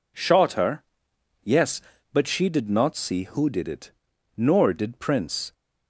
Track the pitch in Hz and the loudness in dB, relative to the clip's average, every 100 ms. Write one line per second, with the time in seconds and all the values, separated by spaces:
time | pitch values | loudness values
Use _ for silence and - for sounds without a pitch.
0 | _ - - 180 170 - 92 151 _ _ | _ -10 4 4 4 2 -2 -2 _ _
1 | _ _ _ _ 101 143 139 - - _ | _ _ _ _ 0 0 0 -4 -14 _
2 | _ 143 143 - 185 156 107 104 143 - | _ -2 -2 -2 0 -2 0 0 0 -2
3 | - 92 92 - 147 101 80 71 - _ | -6 -6 -4 -4 -2 -2 -6 -10 -14 _
4 | _ _ _ - 123 196 131 87 110 123 | _ _ _ -2 2 4 2 0 -6 -4
5 | - 139 80 - - _ _ _ | -2 -2 -2 -8 -10 _ _ _